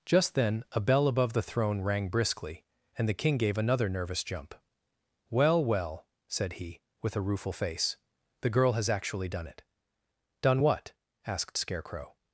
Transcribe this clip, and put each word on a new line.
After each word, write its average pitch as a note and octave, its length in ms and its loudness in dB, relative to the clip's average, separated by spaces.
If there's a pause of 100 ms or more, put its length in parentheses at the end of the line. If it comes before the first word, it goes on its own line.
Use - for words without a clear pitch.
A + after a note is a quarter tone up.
Just - 300 4
then A2 360 2
a - 80 0
bell C3+ 280 4
above B2 260 2
the A#2 80 2
throne G#2 400 0
rang G2+ 280 0
briskly, F2+ 560 -2 (320)
and A2+ 100 2
the G#2+ 60 0
King D3 240 0
gave G#2 200 2
another A2+ 320 2
nervous F2+ 340 -4
jump. D2+ 320 -10 (760)
"Well, D3+ 340 4
well!" F2+ 440 -2 (200)
said F2+ 260 -4
he, E2+ 280 -10 (200)
with A2 140 -4
a G#2+ 60 0
rueful G2 300 -2
face; - 480 -4 (440)
"the B2 80 0
girl B2+ 240 4
has A2 160 0
actually G2 380 -2
done F2 200 -6
it." - 160 -18 (760)
"Done C3 220 4
what?" C3+ 320 0 (340)
asked - 300 -6
Scarecrow. - 580 -6 (180)